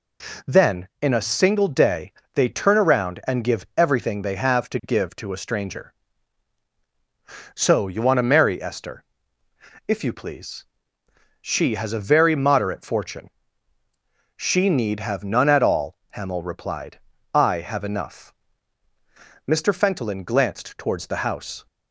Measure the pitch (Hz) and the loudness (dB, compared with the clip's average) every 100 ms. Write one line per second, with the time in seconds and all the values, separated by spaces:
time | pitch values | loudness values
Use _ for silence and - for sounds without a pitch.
0 | _ _ - - - 156 143 90 92 _ | _ _ -16 -12 4 4 4 0 -10 _
1 | 147 120 - - 190 208 202 139 123 85 | 0 0 0 2 2 4 0 4 2 2
2 | 92 _ _ - 127 - 196 208 175 127 | -8 _ _ 0 0 2 2 4 4 2
3 | 92 90 - 127 113 110 - - 170 127 | 0 -4 -4 -2 0 -2 -2 0 2 2
4 | 117 104 98 95 131 127 - 123 - 113 | 0 -4 -4 -2 2 0 0 -8 0 0
5 | 92 - 101 92 - 107 98 - - _ | 0 -6 -8 -8 -4 -4 -4 -8 -14 _
6 | _ _ _ _ _ _ _ _ _ _ | _ _ _ _ _ _ _ _ _ _
7 | _ _ _ - - - - 147 98 95 | _ _ _ -20 -20 -4 2 2 2 0
8 | 120 131 120 147 120 90 90 - - - | 2 2 4 4 4 0 -6 -10 -14 -16
9 | _ _ _ _ _ _ - - - 220 | _ _ _ _ _ _ -20 -14 -6 -2
10 | 139 - 92 73 - - _ _ _ _ | -2 -6 -10 -10 -14 -18 _ _ _ _
11 | _ _ _ _ - - 156 104 107 110 | _ _ _ _ -6 0 0 0 -4 -4
12 | 101 151 165 151 139 139 98 87 - 113 | 2 4 4 2 2 2 2 -6 -4 -4
13 | 98 - - _ _ _ _ _ _ _ | -4 -12 -16 _ _ _ _ _ _ _
14 | _ _ _ - - 180 190 143 110 107 | _ _ _ -10 -2 0 2 2 0 -2
15 | 107 98 101 113 147 143 113 82 73 _ | -4 -6 0 2 4 4 4 2 -2 _
16 | _ - 95 90 87 85 98 76 71 - | _ -10 -6 -6 -6 -8 -8 -8 -10 -18
17 | _ _ _ 147 123 87 85 110 101 104 | _ _ _ 2 2 0 -4 -6 -4 -4
18 | 73 - - _ _ _ _ _ _ _ | -6 -12 -20 _ _ _ _ _ _ _
19 | _ _ - _ - 156 - 185 98 92 | _ _ -20 _ -2 0 0 0 -2 0
20 | 110 95 90 123 117 - - - - 92 | -6 -6 0 0 0 -4 -16 -8 -4 -4
21 | - 90 87 76 - - _ _ _ | -6 -6 -4 -6 -10 -16 _ _ _